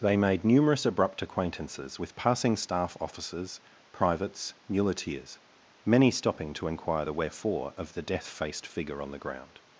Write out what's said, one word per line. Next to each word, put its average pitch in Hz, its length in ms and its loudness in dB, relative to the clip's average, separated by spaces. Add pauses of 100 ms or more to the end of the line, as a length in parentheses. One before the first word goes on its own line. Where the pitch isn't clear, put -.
They 101 160 4
made 95 260 4
numerous 139 440 6
abrupt 95 340 2
acquaintances 82 800 -6
with 85 160 -6
passing 120 400 2
staff 90 460 -2
officers, 85 580 -8 (320)
privates, - 640 0 (140)
muleteers, 90 720 -2 (440)
many 120 280 8
stopping 80 400 -2
to 82 160 -4
inquire 80 360 -2
the 76 120 -4
wherefore 78 640 -2
of 85 160 -8
the 85 80 -6
death 90 240 -4
faced - 400 -6
figure 76 340 -6
on 69 120 -8
the 71 60 -12
ground. 67 420 -12 (200)